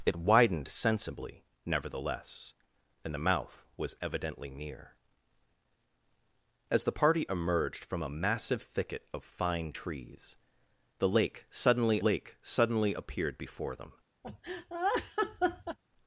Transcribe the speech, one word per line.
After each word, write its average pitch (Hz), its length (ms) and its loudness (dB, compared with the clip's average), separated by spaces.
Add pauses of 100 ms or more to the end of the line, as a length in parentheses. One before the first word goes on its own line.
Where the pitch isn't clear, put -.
It 92 100 4
widened 92 520 6
sensibly, - 760 -2 (220)
nevertheless, 71 880 -4 (500)
and 78 80 -4
the 73 60 -4
mouth 80 460 -2 (120)
was 76 240 -4
evidently 78 480 -4
near. 71 460 -12 (1800)
As 117 120 4
the 120 80 0
party 156 380 2
emerged 85 560 0
from 87 160 -4
a 73 80 -4
massive 104 540 -2
thicket - 500 -6
of 71 100 -8
fine 85 500 -2
trees, 71 680 -10 (640)
the 95 100 2
lake 104 400 2
suddenly 117 500 4
lake 101 420 2
suddenly 113 520 2
appeared - 460 -4
before 73 360 -6
them. - 200 -14 (2250)